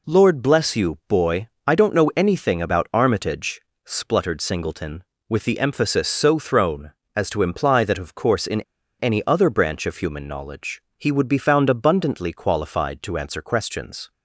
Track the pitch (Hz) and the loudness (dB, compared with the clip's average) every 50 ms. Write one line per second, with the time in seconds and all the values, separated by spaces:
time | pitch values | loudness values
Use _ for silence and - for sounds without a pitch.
0 | _ 156 151 185 196 190 165 131 110 135 151 160 151 - - 117 95 85 76 _ | _ 2 4 6 6 6 4 2 2 4 4 4 2 0 0 0 0 0 -2 _
1 | _ _ 107 92 85 82 85 92 110 _ _ _ _ 139 156 165 214 202 - 165 | _ _ 2 2 2 2 0 -2 -4 _ _ _ _ 0 2 4 2 2 4 2
2 | 156 151 - 156 190 208 190 151 - - 92 85 85 - 90 85 80 - - 110 | 2 2 2 2 2 2 0 0 0 -2 -2 -2 -2 0 0 0 0 0 0 2
3 | 127 131 117 98 - 82 73 78 - - - - _ _ _ _ _ - - - | 2 2 2 0 -2 -4 -6 -4 -8 -10 -10 -10 _ _ _ _ _ -8 -8 -8
4 | - _ 113 98 - 92 82 76 - - 98 87 80 82 78 - 82 76 76 87 | -4 _ 0 0 2 0 -4 -4 -4 -4 -4 -2 -4 -6 -6 -6 -10 -10 -10 -12
5 | _ _ _ _ _ _ 113 107 - 123 113 - 127 143 - - 117 - - 95 | _ _ _ _ _ _ -2 -2 0 -2 -2 0 -2 -4 0 -2 -2 0 0 0
6 | 78 - - - - 147 160 156 - - - 117 98 85 76 73 73 73 _ _ | 0 0 -2 2 2 2 2 2 -2 0 2 2 2 2 -2 -6 -10 -18 _ _
7 | _ _ _ 104 98 - - 104 95 87 82 - - 139 135 123 110 95 98 87 | _ _ _ -4 -4 -2 0 0 0 0 0 0 2 2 4 4 2 2 -2 -4
8 | 92 - _ - - 120 104 90 - - 104 107 - _ _ _ _ _ _ _ | -4 -12 _ -2 0 2 2 2 0 -4 -4 -4 -6 _ _ _ _ _ _ _
9 | - 123 110 107 - - 147 175 202 156 101 - 90 78 76 - - - - - | -2 0 0 0 2 0 2 4 2 2 4 2 0 0 -2 -4 -6 -8 -4 -4
10 | 98 82 73 71 71 71 71 69 69 71 69 - - - - - _ _ _ _ | -6 -4 -4 -6 -10 -8 -10 -10 -10 -12 -14 -12 -12 -14 -14 -14 _ _ _ _
11 | - 147 143 139 139 117 143 135 - 151 147 143 139 131 131 117 - 151 180 196 | -4 0 0 0 2 2 0 0 2 2 4 4 4 2 2 2 2 2 2 2
12 | 175 147 - - 87 85 82 - - 101 87 78 76 - - 87 76 71 69 67 | 0 -2 -4 -4 -6 -6 -6 -4 -2 0 0 0 -2 -4 -4 -4 -4 -4 -6 -10
13 | - - 85 78 73 73 - 78 - - - 110 - - - 80 62 - - - | -8 -6 -6 -6 -6 -6 -8 -10 -6 -2 -2 -2 -2 -4 -8 -8 -10 -10 -14 -16
14 | - - _ _ | -16 -18 _ _